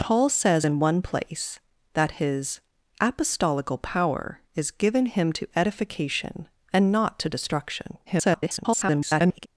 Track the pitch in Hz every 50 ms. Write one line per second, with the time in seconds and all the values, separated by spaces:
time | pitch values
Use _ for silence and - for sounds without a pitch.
0 | - - 220 233 262 285 - - - 202 170 160 156 151 147 147 156 156 165 180
1 | 185 - - 135 - - 160 - - - - - _ _ _ _ _ _ _ 160
2 | 156 151 - - 160 143 139 135 139 - - - _ _ _ _ _ _ _ _
3 | 202 233 - - 311 - - - 185 160 143 143 139 - 131 - - - - 180
4 | 175 160 - - - - - - _ _ _ 160 147 - _ _ 202 214 226 262
5 | 254 240 - 208 170 165 156 - - - _ 165 175 208 - - 214 - - -
6 | 151 139 - - - - - - 156 _ _ _ _ _ - 190 196 190 202 220
7 | 220 - - - - 165 - - - - 160 147 - - - - - - - -
8 | _ - - 165 - 202 165 - - 160 - - - - 226 - - - 151 143
9 | 147 - 156 156 170 180 - - - - _